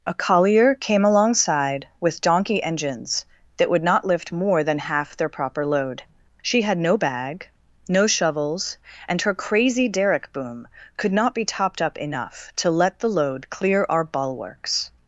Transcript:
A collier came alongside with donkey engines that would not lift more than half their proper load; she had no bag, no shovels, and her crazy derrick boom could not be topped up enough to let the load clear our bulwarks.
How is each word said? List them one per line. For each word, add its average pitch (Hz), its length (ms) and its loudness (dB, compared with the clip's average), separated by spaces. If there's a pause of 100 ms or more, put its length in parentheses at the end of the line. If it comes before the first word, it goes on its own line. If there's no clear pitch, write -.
A - 80 -4
collier 214 580 4
came 208 320 2
alongside 180 800 2 (120)
with 165 220 0
donkey 190 420 2
engines 147 600 -4 (340)
that 170 120 2
would 170 140 2
not 180 200 2
lift 180 280 -2
more 175 320 0
than 147 160 0
half 147 360 -4
their 156 140 -4
proper 147 340 -6
load; 139 380 -2 (400)
she 240 220 -2
had 202 160 0
no 170 180 2
bag, 139 500 -4 (400)
no 190 200 2
shovels, 156 720 -2 (280)
and 175 140 -2
her 202 140 0
crazy 247 520 2
derrick 190 460 0
boom 120 340 -10 (300)
could 202 160 0
not 226 220 2
be 226 100 -4
topped - 380 -2
up 156 160 -4
enough 143 560 -8
to - 160 0
let 175 320 0
the 233 80 0
load 143 400 -2
clear 190 400 0
our 160 160 0
bulwarks. 131 840 -6 (160)